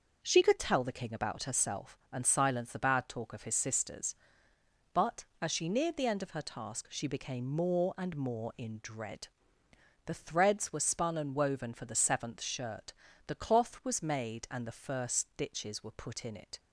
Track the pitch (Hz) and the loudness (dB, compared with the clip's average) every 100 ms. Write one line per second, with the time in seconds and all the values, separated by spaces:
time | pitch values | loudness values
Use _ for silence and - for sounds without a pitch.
0 | _ _ - 370 359 392 - 170 123 - | _ _ 6 6 8 4 4 2 2 -4
1 | 117 110 110 - - 120 - 101 - - | -6 -2 -2 -2 -2 0 0 -2 -8 -20
2 | _ 139 123 - 135 123 117 - 135 131 | _ -2 2 4 4 2 -4 0 2 2
3 | - 127 110 107 - - 135 127 - - | 0 -8 -8 -8 -2 0 2 0 -2 -4
4 | - - _ _ _ _ _ _ _ 170 | -6 -8 _ _ _ _ _ _ _ 2
5 | 226 - - _ 160 - 165 226 339 311 | 2 -2 -18 _ -2 0 0 2 2 0
6 | 254 202 190 160 - - 107 113 - - | 0 0 -2 -6 -6 -8 -6 -8 -8 -6
7 | 143 139 - 127 127 151 180 175 180 - | -4 -4 -4 -4 -2 0 2 4 2 0
8 | 180 151 131 113 113 - 113 110 - 110 | -4 -2 -2 -2 -4 -6 -8 -6 -10 -8
9 | 104 - - _ _ _ _ - - _ | -8 -8 -14 _ _ _ _ -20 -20 _
10 | - 165 - 160 196 208 - 151 - - | -8 -8 -2 6 6 6 -2 -2 0 2
11 | 170 165 143 135 143 135 120 - 120 113 | 0 2 0 2 2 2 -4 -6 -2 2
12 | - 135 117 110 - - 120 98 - - | 4 2 0 -6 -6 -4 -4 -6 -12 -18
13 | - - - 151 - 220 240 - 262 240 | -20 -18 -8 -6 4 6 6 -4 -4 -2
14 | 156 143 113 113 - 127 117 - - 131 | 0 0 -2 -6 -6 -6 -6 -8 -4 -2
15 | 123 - - - 147 - 107 104 107 - | 0 0 -2 -4 -4 -4 -6 -8 -10 -8
16 | - - 120 104 - - _ | -8 -6 -8 -10 -12 -16 _